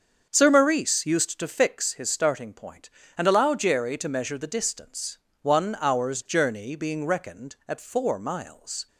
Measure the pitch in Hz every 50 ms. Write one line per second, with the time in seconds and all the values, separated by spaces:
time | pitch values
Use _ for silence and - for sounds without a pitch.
0 | _ _ _ _ _ _ - - 277 294 277 277 269 294 320 277 123 - - -
1 | - 151 160 170 - - - - 170 151 - - 262 - - - - - - -
2 | 127 - - - 165 151 135 123 123 107 101 - - 90 82 - - - _ -
3 | - - _ - 170 190 196 208 254 302 294 202 - 185 147 127 120 120 139 147
4 | - 156 135 131 120 - 143 131 151 151 220 226 214 - - - 73 _ - -
5 | - - - _ _ _ _ _ _ 143 147 156 180 208 220 - 156 143 131 123
6 | 123 131 135 123 - - - 170 151 127 110 104 101 120 151 151 156 156 156 156
7 | 147 151 185 175 - - - 190 123 139 - _ _ - 147 - - - - 247
8 | 262 214 120 95 101 135 175 170 107 80 78 76 _ - - - - _ _